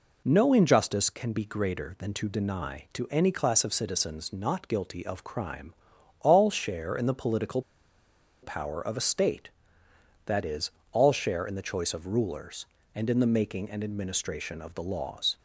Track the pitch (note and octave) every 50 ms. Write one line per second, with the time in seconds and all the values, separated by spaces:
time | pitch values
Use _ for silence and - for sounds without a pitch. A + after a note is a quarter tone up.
0 | _ _ _ _ _ A#2+ D3 G3 A#3+ C#4+ C4+ A#3 F3+ C3+ C3+ A2 - - - G2+
1 | - - _ - - A#2 A2 A2+ G#2+ G#2 - G#2+ G2+ F#2+ F2+ D2+ C#2+ D2+ F#2 _
2 | - G#2 G2 - - G#2 G2 G#2+ G2+ G2+ G2 F#2 D#2 C#2 C2+ - - _ - -
3 | B2 - C#3+ D3+ F3+ F#3+ F3+ - - B2+ A2+ - - A2+ - - A2+ F#2+ - -
4 | - E2 D#2+ D#2+ - - - F#2+ G2+ B2 F3 F#3 - _ A#2+ G2+ F2+ - - F2
5 | F2 F#2 F#2 F2 - - - B2+ G2 D#2+ - C#2 C#2+ D#2+ - _ _ _ _ _
6 | _ _ _ _ - C#3+ E3 F#3+ G#3+ G#3 - - - - F#2 E2 D#2+ F2+ - -
7 | A#2+ B2 C3 - - A#2+ A2+ G#2+ G#2+ - - A#2+ - _ _ _ _ _ _ _
8 | _ _ _ _ _ _ _ _ - - - E2 D2 D2 D#2 E2 - - A2 B2
9 | - - - - G3 F3+ - - _ - _ _ _ _ _ _ _ _ _ _
10 | _ _ _ _ _ - G#2 G2+ F#2 D#2+ D2+ D2+ - - _ _ _ _ - A2
11 | C3+ D3 C#3 - - A#2 F#2 E2+ F2+ G#2+ G2 G2 - - - F#2 F2 - - E2
12 | E2 F#2 G#2 A#2+ A2+ F#2 D2+ D2 D2 - - - - _ _ _ _ _ _ G#2+
13 | A2+ A2+ A#2+ B2 B2 A#2 A2+ A2+ G#2+ - - F#2+ G2 G#2+ G#2+ G#2 G#2+ G#2 G#2 G2+
14 | G2 F#2 F2+ - - - D#2 D2 - - E2 D#2+ D#2 D#2 - - - F#2 F#2+ E2
15 | C2 - - - - - - _